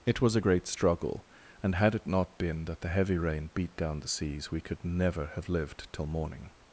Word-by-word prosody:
It 120 Hz, -, +3 dB
was 115 Hz, -3 st, +6 dB
a 110 Hz, -, +5 dB
great 90 Hz, -4 st, +4 dB
struggle, 85 Hz, -1 st, +1 dB, 0.4 s
and 95 Hz, -2 st, +2 dB
had 105 Hz, +4 st, +6 dB
it 110 Hz, -, -3 dB
not 95 Hz, 0 st, +1 dB
been 80 Hz, -2 st, -2 dB
that 80 Hz, -1 st, -7 dB
the 90 Hz, -, -4 dB
heavy 95 Hz, +1 st, +3 dB
rain 80 Hz, -2 st, -1 dB
beat 90 Hz, -3 st, -3 dB
down 75 Hz, -3 st, -3 dB
the -, -, -10 dB
seas, 75 Hz, -1 st, -2 dB
we 80 Hz, 0 st, -2 dB
could -, -, -8 dB
never 85 Hz, -3 st, +1 dB
have -, -, -7 dB
lived 80 Hz, -5 st, -3 dB
till 75 Hz, -, -4 dB
morning. 80 Hz, 0 st, -5 dB
85 Hz, 225 wpm, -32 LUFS, 80-95 Hz, 0.4 s, was